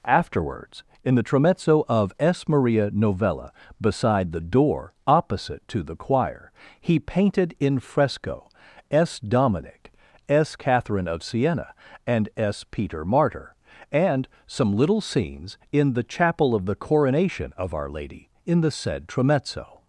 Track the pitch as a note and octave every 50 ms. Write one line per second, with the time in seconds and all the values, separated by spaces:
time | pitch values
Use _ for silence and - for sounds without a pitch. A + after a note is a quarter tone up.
0 | - A#2+ C3 E3 F3 - - F#2+ D#2+ C#2 C2 - - _ - - - _ _ _
1 | _ C3 C3 A#2+ A2 - D3 C3+ D3 F3 F#3+ - - D#3+ D#3 D#3 - - A#2+ A2
2 | G#2 F#2+ - - C3+ E3+ F3+ - - - D3+ C#3+ B2+ A#2+ A2+ G#2+ G#2 G#2 G#2 G#2
3 | A2 G#2+ G2 F2+ G#2+ G2 E2 B1+ C2 - _ - - - - _ - G#2+ - -
4 | - A#2 G#2+ G2 F#2 E2+ D#2+ E2 E2 E2+ F2 B2+ D3 C#3+ E2+ C2 C#2 - _ _
5 | _ - C#3+ E3 - _ G#2+ - - - - - _ - - G#2+ D#2+ D#2 E2 -
6 | - - C3+ C3 A2 D2+ A#1+ - - - _ _ - - - _ _ - E3+ D3
7 | - - - F3+ G3+ G3+ - G3+ F#3 E3 - _ C#3+ C#3 C#3 B2+ - - - D3+
8 | C#3+ B2+ - - - - C2 A#1+ _ _ _ _ - - _ - _ _ - D3+
9 | E3+ - - - - G#2 B2 B2 C#3 B2+ G2 E2 - - _ _ _ - _ _
10 | _ _ _ _ _ - C#3+ D3+ D#3+ - - - - C#3 B2+ A#2+ - - G#2 F#2+
11 | F2+ E2+ E2 D#2+ - - - A2+ B2 D#3+ E3+ B2+ - - - _ - - - -
12 | _ - A#2+ A2+ G#2+ - _ - A2 G#2 G2+ - - _ - - G#2 E2 - D#2
13 | D#2 F2+ A2+ C#3+ D#3 A#2 - - - - _ _ _ _ - - - _ - D3
14 | F3+ F#3+ C#3 C3 C3 - _ _ _ _ - - C3+ G#2 G2+ G#2 C#3 E3+ G#3+ A3
15 | - - - C#3 F#2+ C#2+ C#2 C#2 D2+ G2+ - _ _ _ - C#3+ D3 C#3 A#2+ B2
16 | A#2 _ - - F3 E3+ E3+ - D3+ C3 A#2 G#2 F2+ F#2 - _ - - D#3 D3+
17 | C#3+ C3 B2+ D#3 G3 F3 - - C#2+ C2+ - - F#2 F2 D2+ D2+ D2 C#2 D2 D2+
18 | D2+ - - - - _ _ _ _ - E3+ F3 D#3+ D#3 - - - F#2+ D#2 C#2+
19 | D2 - - C3+ B2+ C#3 D3+ C3+ - - - - - - - _ _